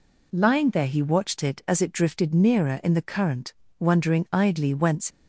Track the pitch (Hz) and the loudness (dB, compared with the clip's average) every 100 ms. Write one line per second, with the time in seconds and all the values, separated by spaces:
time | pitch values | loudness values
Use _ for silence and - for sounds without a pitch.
0 | _ _ _ 175 214 277 294 170 135 147 | _ _ _ 0 2 2 2 0 0 0
1 | 147 170 - - 143 139 - 180 185 - | 0 0 -2 -4 -4 -4 -4 -2 -2 0
2 | 170 - 160 165 208 240 143 131 170 165 | -2 0 0 4 4 2 0 -2 0 -2
3 | - 202 185 127 127 _ - _ 170 175 | -2 -4 -2 -4 -8 _ -20 _ 0 2
4 | 160 165 175 185 202 160 143 139 170 156 | 2 0 0 0 0 0 -2 0 0 0
5 | - _ | -6 _